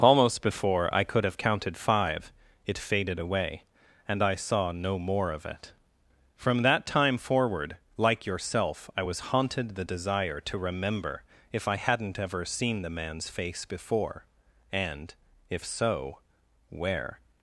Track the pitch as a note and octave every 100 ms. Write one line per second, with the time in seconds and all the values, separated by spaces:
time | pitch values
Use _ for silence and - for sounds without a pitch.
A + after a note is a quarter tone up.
0 | B2 C#3 A#2+ - G#2+ - G2+ F2+ F2 F#2+
1 | G2+ A#2 G2 - A#2 G#2 F#2+ E2 - G#2+
2 | F2+ D#2+ - - _ _ - G2 - G2+
3 | F#2+ F2 E2+ F#2+ E2 D#2+ _ _ _ _
4 | - G2+ G2+ F#2+ - G#2+ F2 F2 F#2 F#2+
5 | F2+ G2 F#2 D#2 - - - - _ _
6 | _ _ _ _ B2+ A#2+ B2 D#3 - D3+
7 | C#3 B2 - C3 B2+ F2+ D2 - _ -
8 | A2+ A2+ - F2+ - A#2 E2+ D2+ - -
9 | F#2 - - C3 C3 - A#2 F#2+ F2+ F2+
10 | F#2 G2 F#2 D2 - G2 F2+ F2+ G2 G#2+
11 | D#2+ C2 - - _ A2+ - G2+ - A#2+
12 | G#2 F#2+ F#2+ F2+ E2+ - A#2+ A2 E2+ E2+
13 | D#2+ D#2+ - - F2 - - F#2 - A2+
14 | F2+ - _ _ _ _ _ F#2+ F#2 D2
15 | D#2+ - _ _ _ F2+ - - A#2 E2+
16 | C2+ - _ _ _ _ _ - F2 E2+
17 | B1 - _ _